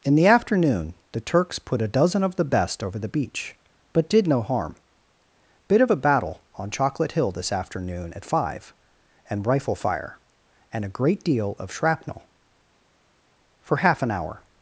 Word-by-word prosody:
In 140 +1 +4
the 160 +4 +6
afternoon 165 - +4 0.2
the 115 - -5
Turks 175 - +1
put 125 -3 -3
a 110 - 0
dozen 175 - +3
of 190 -1 -1
the 175 -3 +1
best 135 -4 0
over 100 +2 -5
the 110 0 -7
beach, 140 -7 -4 0.4
but 165 -1 +2
did 220 -3 +5
no 140 -6 +3
harm. 105 - -3 0.9
Bit 210 +4 +6
of 255 -3 +5
a 215 - +4
battle 145 -1 +1
on 100 +2 -9
Chocolate 135 +6 -1
Hill 160 - 0
this 90 +1 -4
afternoon 90 -2 -6
at - - -13
five, - - -3 0.6
and 100 +1 -4
rifle 135 +2 +1
fire, - - -4 0.5
and 110 -2 -5
a - - -7
great 150 - 0
deal 110 - 0
of 95 0 -10
shrapnel, 160 0 -2 1.3
for - - -1
half - - +3
an - - 0
hour. - - -6
135 Hz, 170 wpm, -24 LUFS, 100-170 Hz, 1.3 s, the